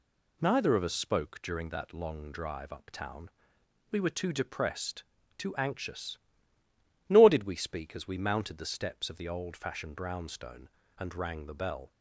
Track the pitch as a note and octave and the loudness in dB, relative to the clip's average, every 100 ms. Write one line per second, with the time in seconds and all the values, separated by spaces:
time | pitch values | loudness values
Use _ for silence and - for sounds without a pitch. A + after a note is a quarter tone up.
0 | _ _ _ _ E3 B3+ G3 G#2+ F2 - | _ _ _ _ 4 4 6 4 2 -2
1 | - F#2+ D2+ - - E2 E2 E2 - E2 | 2 0 0 -10 -6 -4 -4 -6 -8 -6
2 | D#2+ D#2 D2+ D2 D#2+ C#2+ C2+ C#2+ - - | -6 -6 -8 -6 -6 -6 -10 -14 -14 -10
3 | C2 C#2 F2 _ _ _ _ _ _ G#3 | -10 -10 -16 _ _ _ _ _ _ -2
4 | F3 - F#3 C#3+ B2+ - A2+ - - - | -2 -2 -2 0 -2 0 -2 0 -8 -10
5 | - _ _ - G3 F#3 C3+ - - - | -20 _ _ -8 -6 -2 -2 -2 -10 -10
6 | - - _ _ _ _ _ _ _ _ | -12 -12 _ _ _ _ _ _ _ _
7 | - G3+ A3 D3 G2 F2 - E2+ D#2+ F2 | 6 12 12 10 0 -6 -4 -6 -8 -10
8 | - F#2 G2+ G#2+ G2+ D#2+ D#2+ - F#2 - | -6 -2 0 0 -2 -6 -8 -4 -6 -6
9 | - F2 E2+ F2 F2+ E2 F#2 - D#2+ D2 | -10 -6 -6 -4 -6 -8 -8 -8 -10 -6
10 | F2+ F2+ E2 - B1 B1 - _ _ - | -6 -4 -6 -10 -12 -14 -20 _ _ -8
11 | F2+ F2 F2 D#2+ D2 C#2+ F#2 C#2 C2+ _ | -8 -4 -4 -6 -10 -4 -4 -4 -12 _